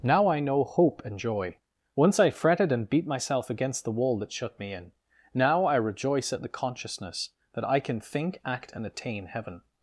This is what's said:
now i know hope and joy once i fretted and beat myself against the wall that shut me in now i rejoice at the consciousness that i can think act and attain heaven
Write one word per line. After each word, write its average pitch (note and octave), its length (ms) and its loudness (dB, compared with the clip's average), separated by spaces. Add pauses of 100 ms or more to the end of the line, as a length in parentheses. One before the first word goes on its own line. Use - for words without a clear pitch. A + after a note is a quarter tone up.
now E3+ 240 4
i D#3 120 2
know C#3 240 2
hope - 420 4
and G#2 140 -8
joy G2+ 380 -2 (380)
once E3+ 240 6
i F#3 120 6
fretted E3+ 400 2
and A#2 180 0
beat D3 160 2
myself C3 440 -4
against C3 340 -4
the A#2 80 -4
wall A#2+ 280 0
that G2+ 120 -8
shut - 280 -8
me G2+ 140 -8
in F2+ 180 -12 (420)
now D3+ 320 4
i D3 100 2
rejoice B2 580 0
at - 80 -6
the - 80 -8
consciousness - 800 -8 (240)
that A2 140 -4
i C3+ 120 2
can B2 220 -4
think D#3+ 440 -6
act - 280 -8
and A2+ 140 -8
attain G2+ 400 -10
heaven F#2 360 -12 (200)